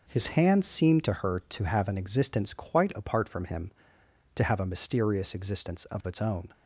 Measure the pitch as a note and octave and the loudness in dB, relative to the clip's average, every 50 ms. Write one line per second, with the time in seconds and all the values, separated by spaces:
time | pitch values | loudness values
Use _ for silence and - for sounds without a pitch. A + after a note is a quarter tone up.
0 | _ - - B2 - - - D#3+ E3+ F#3 G3 G3+ F3+ - - - D#3+ D#3+ D#3+ D#3+ | _ -2 0 0 0 2 4 4 6 6 6 4 4 2 2 4 6 6 6 4
1 | - - F#2+ - - F#2+ F2+ F2+ _ _ - - G2+ E2 A2 G#2+ G2 G2+ G2+ F#2+ | 4 0 -2 0 -2 -2 -2 -2 _ _ -6 -4 -2 0 2 2 0 0 -2 -4
2 | F#2 F#2+ G2+ C3+ C3+ - - A#2 G2 - - - - - - D#3+ F#3 G3+ - G#2 | -4 -2 0 0 0 2 0 -2 -2 -2 -6 -12 -12 0 2 2 2 2 -2 -8
3 | - - - A2+ G#2 - - F2+ F2+ - F#2 E2 E2 F#2+ _ _ _ _ _ _ | -6 -2 -2 -2 -2 -2 -4 -8 -6 -6 -6 -8 -8 -10 _ _ _ _ _ _
4 | _ _ _ _ _ _ _ - A2+ - A2+ F#2+ F#2+ F#2 F#2 - - - - B2 | _ _ _ _ _ _ _ -2 0 0 2 0 0 -4 -4 -6 -4 -2 0 0
5 | A2 G#2+ G#2 G2 F2 - - F#2 F#2+ G2 G2+ - - - F2 - - - - G2+ | 2 2 0 0 -2 -2 -4 -6 -6 -4 -4 -4 -4 -6 -8 -10 -10 -8 -8 -6
6 | - F2+ F2 - A2 A2 G2+ F2 E2+ - - _ _ | -6 -8 -6 -2 -2 -2 -2 -4 -6 -12 -18 _ _